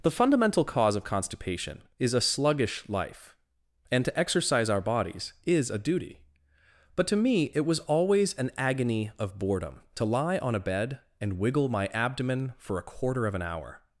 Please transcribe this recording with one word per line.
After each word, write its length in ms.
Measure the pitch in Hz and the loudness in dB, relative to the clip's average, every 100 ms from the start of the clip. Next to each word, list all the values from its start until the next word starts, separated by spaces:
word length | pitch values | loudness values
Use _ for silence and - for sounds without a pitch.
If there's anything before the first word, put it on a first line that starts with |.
The 60 | 165 | 0
fundamental 560 | - 254 277 220 185 | 4 4 6 4 2
cause 300 | 151 131 110 | 2 4 4
of 80 | 101 | 2
constipation 800 | - 101 - - - 90 - 71 - _ | -2 -4 -4 -8 -6 -6 -8 -12 -18 _
is 160 | 123 | 0
a 60 | 123 | 2
sluggish 680 | - - 143 147 110 - - | 0 2 2 2 0 -2 -4
life, 480 | 98 78 - - _ _ _ _ _ _ | -4 -4 -10 -20 _ _ _ _ _ _
and 120 | 127 | 0
to 160 | 127 - | 0 -2
exercise 480 | 151 180 165 127 110 | 0 0 2 2 2
our 140 | 101 | 0
bodies 520 | 98 117 87 - - - | 0 0 -2 -6 -12 -8
is 260 | - 170 123 | 0 2 2
a 80 | 107 | -2
duty; 480 | 135 180 - - - _ _ _ _ _ _ | -2 -2 -4 -16 -20 _ _ _ _ _ _
but 100 | - 185 | -2 2
to 80 | |
me 360 | 208 247 220 147 | 2 4 4 2
it 140 | 160 156 | 0 0
was 140 | 156 | 0
always 520 | - 156 185 202 196 | 2 2 4 4 2
an 160 | - 131 - | 0 -4 -2
agony 540 | 131 135 120 110 107 - | -2 0 0 0 -2 -4
of 180 | 104 98 | -6 -2
boredom 460 | 98 95 80 65 - | 0 0 -2 -12 -18
to 100 | - | -4
lie 360 | 110 120 160 185 | 0 0 0 -2
on 160 | 131 | 0
a 40 | 107 | -2
bed 420 | 95 95 120 135 _ _ | 0 -2 -2 -6 _ _
and 180 | 104 90 | -4 0
wiggle 320 | 110 143 139 | 0 2 0
my 160 | 107 98 | 0 -2
abdomen 600 | 110 120 131 131 127 131 - | -2 -2 -2 -2 -2 -4 -10
for 220 | - 92 | -6 -6
a 40 | |
quarter 440 | - - 127 127 110 | -6 -4 -2 0 -2
of 80 | |
an 80 | 98 | -2
hour. 400 | 85 82 64 - _ _ | -4 -6 -10 -16 _ _